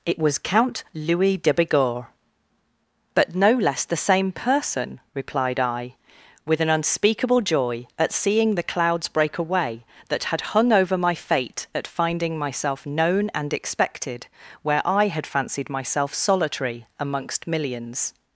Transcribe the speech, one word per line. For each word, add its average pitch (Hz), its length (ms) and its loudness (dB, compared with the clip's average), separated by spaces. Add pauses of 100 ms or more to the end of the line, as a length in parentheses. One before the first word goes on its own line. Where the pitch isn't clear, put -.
it 170 140 -2
was 151 220 2
Count 240 440 0 (120)
Louis 175 420 2
de 151 160 4
Bigorre." 131 540 2 (1040)
"But 170 220 2
no 196 160 6
less 196 340 0
the 170 120 -2
same 190 340 2
person," 131 680 -2 (140)
replied 131 460 -2
I, 123 360 -2 (480)
with 156 160 2
an 160 120 2
unspeakable 220 720 2
joy 123 440 0 (140)
at 160 120 2
seeing 220 440 2
the 175 80 -2
clouds 170 440 0
break 156 300 0
away 160 480 -2 (240)
that - 160 -4
had - 320 -4
hung 240 160 6
over 185 240 4
my 175 160 0
fate - 600 -4
at 127 100 -2
finding 165 540 -2
myself 139 440 -4
known 170 520 0
and 147 180 -2
expected - 720 -4 (380)
where 147 240 2
I 202 220 2
had 151 180 -4
fancied - 420 -4
myself 139 460 -4
solitary 143 720 -2 (120)
amongst 139 460 -6
millions. 123 680 -4 (200)